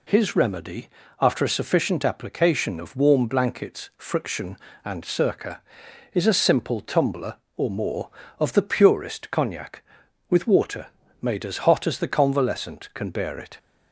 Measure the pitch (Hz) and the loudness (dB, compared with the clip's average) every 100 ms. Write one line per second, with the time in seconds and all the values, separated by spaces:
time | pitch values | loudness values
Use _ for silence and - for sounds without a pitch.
0 | - 214 214 185 117 90 87 95 - _ | 2 2 2 2 0 -2 -8 -12 -12 _
1 | - _ 131 - 131 - 123 175 - 170 | -20 _ 2 2 -2 -2 0 0 0 0
2 | 123 - 107 - 175 147 - 82 85 123 | -2 -4 -12 0 2 2 -4 -6 -8 0
3 | 143 139 117 131 123 - 101 - - _ | 4 4 2 0 0 -2 -12 -10 -16 _
4 | - 165 - - 92 98 - - 104 90 | -6 -6 -4 -8 -8 -10 -18 -14 -8 -8
5 | - - 135 - - - _ - - - | -6 -2 -2 -2 -12 -12 _ -20 -20 -20
6 | - 185 190 190 - 139 - 113 - 170 | -4 0 2 2 2 2 0 -6 0 0
7 | 131 87 92 - _ - 131 98 98 87 | 0 -2 -10 -12 _ -4 -4 -2 -4 -4
8 | - - - _ 147 - 196 - 196 95 | -8 -14 -20 _ 2 2 0 6 6 6
9 | - - - - 123 80 - - _ _ | -4 -10 -4 -2 -2 -4 -12 -18 _ _
10 | _ _ _ 175 - 185 104 - - _ | _ _ _ 0 4 4 2 -8 -12 _
11 | _ _ 123 101 101 - - 165 170 - | _ _ -4 -4 -6 0 2 4 0 -4
12 | 165 - 139 139 123 85 - 76 - - | -2 2 2 2 0 -2 -8 -12 -16 -8
13 | 101 101 85 69 - - _ _ _ | -6 -4 -6 -6 -12 -20 _ _ _